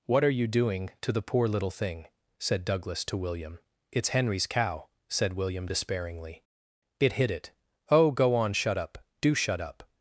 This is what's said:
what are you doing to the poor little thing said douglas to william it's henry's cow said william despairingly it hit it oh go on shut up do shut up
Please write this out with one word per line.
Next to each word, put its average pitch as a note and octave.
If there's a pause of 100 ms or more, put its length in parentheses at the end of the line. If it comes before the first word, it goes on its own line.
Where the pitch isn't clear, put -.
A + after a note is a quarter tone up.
what C3
are D3
you B2
doing G#2+ (120)
to -
the A2
poor A#2+
little G2+
thing E2 (320)
said F#2
douglas F#2
to -
william E2+ (320)
it's -
henry's A#2
cow G#2 (200)
said F#2+
william F#2
despairingly E2+ (560)
it C3+
hit B2
it - (360)
oh D#3
go B2+
on A2
shut G2+
up E2+ (220)
do D3
shut F#2
up - (120)